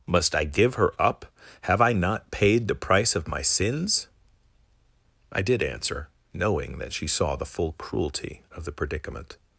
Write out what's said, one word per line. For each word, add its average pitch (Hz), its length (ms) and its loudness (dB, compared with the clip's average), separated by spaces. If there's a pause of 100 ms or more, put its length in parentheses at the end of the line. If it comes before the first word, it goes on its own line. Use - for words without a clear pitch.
Must 87 280 2
I 76 120 2
give 107 300 2
her - 240 4
up? - 260 0 (360)
Have 101 200 2
I 120 120 6
not 98 400 0
paid 110 360 4
the - 80 0
price - 400 2
of 80 120 -2
my 67 140 -6
sins?" 143 640 -2 (1200)
I - 100 -2
did 117 200 2
answer, 69 480 -4 (240)
knowing 78 440 -2
that - 160 -8
she 78 140 -4
saw 69 280 0
the 67 100 -4
full 80 280 -2
cruelty - 760 -4
of 76 140 -10
the 71 60 -6
predicament. - 680 -8 (200)